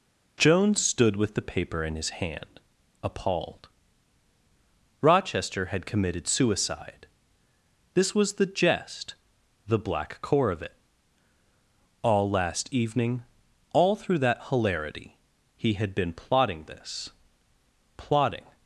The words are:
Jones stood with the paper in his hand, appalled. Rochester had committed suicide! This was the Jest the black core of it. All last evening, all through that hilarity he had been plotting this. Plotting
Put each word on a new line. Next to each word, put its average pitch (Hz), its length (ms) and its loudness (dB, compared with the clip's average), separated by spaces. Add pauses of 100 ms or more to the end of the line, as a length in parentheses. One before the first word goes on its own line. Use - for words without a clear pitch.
(380)
Jones 196 400 4
stood 107 380 2
with 104 180 -2
the - 60 -2
paper 85 420 -4
in 80 140 -4
his 78 140 -6
hand, - 500 -10 (420)
appalled. - 640 -6 (1300)
Rochester 135 640 2
had 90 200 -6
committed 90 440 -2
suicide! - 760 -2 (880)
This 185 200 2
was 202 200 2
the 202 100 2
Jest - 720 -2 (520)
the 110 120 2
black 80 420 -4
core 135 300 2
of 82 100 -6
it. - 140 -12 (1300)
All 101 260 2
last 92 420 -2
evening, 120 520 -2 (500)
all 185 240 4
through 180 220 -2
that 123 320 0
hilarity 92 680 -2 (380)
he 113 160 0
had 98 220 -4
been 87 180 -2
plotting 101 520 0
this. - 440 -14 (880)
Plotting 143 500 0 (180)